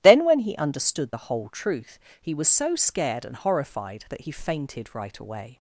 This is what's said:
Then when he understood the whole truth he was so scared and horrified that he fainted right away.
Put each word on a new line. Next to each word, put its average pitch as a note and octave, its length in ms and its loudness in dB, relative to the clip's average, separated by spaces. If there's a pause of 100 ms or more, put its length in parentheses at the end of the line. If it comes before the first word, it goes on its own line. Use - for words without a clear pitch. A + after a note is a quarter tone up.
Then B3+ 220 10
when D#4+ 140 6
he G#3+ 180 -4
understood C#3+ 560 -2
the A#2+ 60 -6
whole A2+ 320 -6
truth - 500 -6 (220)
he D#3+ 140 -4
was D3+ 140 0
so - 260 0
scared B2+ 500 -2
and - 120 -12
horrified A2 720 -2
that - 120 -10
he D#3 100 -10
fainted C#3+ 640 -6
right G2+ 240 -10
away. G#2+ 420 -12 (160)